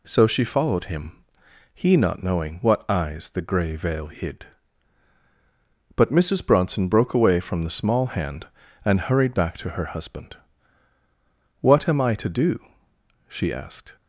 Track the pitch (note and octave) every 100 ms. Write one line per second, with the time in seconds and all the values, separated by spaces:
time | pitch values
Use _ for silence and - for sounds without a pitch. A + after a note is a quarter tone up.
0 | - - A2+ - A#2 C#3 D3+ F#2 - D#2
1 | C#2+ - _ _ _ _ _ - F3+ F3+
2 | F2+ F2 F#2 F2+ D#2 E2+ A2+ G#2+ - F#2+
3 | D#2 D#2 - F#2 F2 F#2 E2 D#2+ F2 D#2
4 | D#2 - D#2+ - - _ _ _ _ _
5 | _ _ _ _ _ _ _ _ _ -
6 | A#2 D3+ F3+ F#3+ - F#2+ F#2 - F#2 G#2+
7 | - B2 A2 F2 - F2 E2 - G#2 B2
8 | B2+ - C#2+ C#2+ - _ - _ G#2+ G2
9 | E2+ C3 C3 A2 E2+ - F2+ F#2 D#2+ -
10 | - D2+ - - _ _ _ _ _ _
11 | _ _ _ _ _ _ B2+ D3 - D3
12 | B2+ G#2+ G#2 F#2+ E3+ - - _ _ _
13 | _ _ _ - E2+ B1+ - - - -